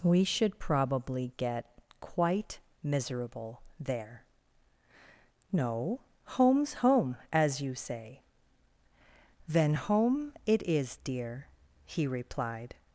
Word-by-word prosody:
We 175 Hz, +1 st, +6 dB
should 205 Hz, +2 st, +1 dB
probably 130 Hz, -3 st, 0 dB
get 120 Hz, -2 st, -2 dB, 0.3 s
quite 180 Hz, +4 st, -1 dB, 0.2 s
miserable 120 Hz, -5 st, -4 dB, 0.2 s
there. 120 Hz, -4 st, -6 dB, 1.3 s
No, 130 Hz, -, -1 dB, 0.2 s
home's 265 Hz, +3 st, +4 dB
home, 250 Hz, -, +5 dB, 0.2 s
as 150 Hz, -3 st, +3 dB
you 135 Hz, -1 st, -3 dB
say." 120 Hz, +1 st, -7 dB, 1.3 s
"Then 155 Hz, -2 st, +4 dB
home 240 Hz, -, +2 dB
it 220 Hz, 0 st, +4 dB
is, 145 Hz, -7 st, 0 dB
dear!" 125 Hz, +1 st, -6 dB, 0.4 s
he 160 Hz, -4 st, -1 dB
replied. 120 Hz, -2 st, -5 dB
135 Hz, 95 wpm, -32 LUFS, 125-185 Hz, 1.3 s, We